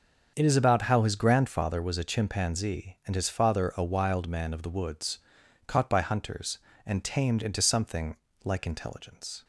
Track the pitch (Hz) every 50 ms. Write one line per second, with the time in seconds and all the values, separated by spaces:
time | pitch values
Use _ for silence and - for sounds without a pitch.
0 | _ _ _ _ _ _ _ - 151 151 135 135 123 127 120 117 - 117 127 120
1 | 110 110 101 101 - 113 120 131 135 - - - 82 82 85 85 85 90 87 90
2 | 82 - - 120 110 98 - 101 92 85 82 90 101 104 92 90 - 92 - _
3 | _ - 95 92 87 - - - 117 113 107 98 92 - - - 90 87 92 95
4 | 95 95 95 90 87 85 85 82 82 80 80 80 82 85 85 98 92 82 73 -
5 | - - - - _ _ _ - _ _ _ _ _ - - 127 127 - - 95
6 | 87 - 107 107 - - 104 - - - - - _ - - _ _ 107 104 92
7 | - - - 143 135 127 117 110 107 107 95 - 95 - - 113 107 - - 85
8 | 80 78 80 _ _ _ _ _ - 98 95 92 - 90 80 - - - - -
9 | - - - _ - - - - _